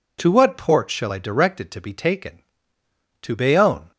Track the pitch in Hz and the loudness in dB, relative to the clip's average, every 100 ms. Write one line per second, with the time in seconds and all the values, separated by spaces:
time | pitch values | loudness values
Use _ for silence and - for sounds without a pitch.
0 | _ - 170 214 262 - - 151 - - | _ -2 2 4 4 0 0 0 0 -6
1 | 107 98 104 107 185 190 196 - 104 98 | -6 -6 -4 0 0 -2 -14 -12 -14 -4
2 | 165 190 - 85 _ _ _ _ _ _ | -2 -2 -8 -18 _ _ _ _ _ _
3 | _ _ - 110 127 160 208 98 80 | _ _ -8 -2 2 4 2 0 -10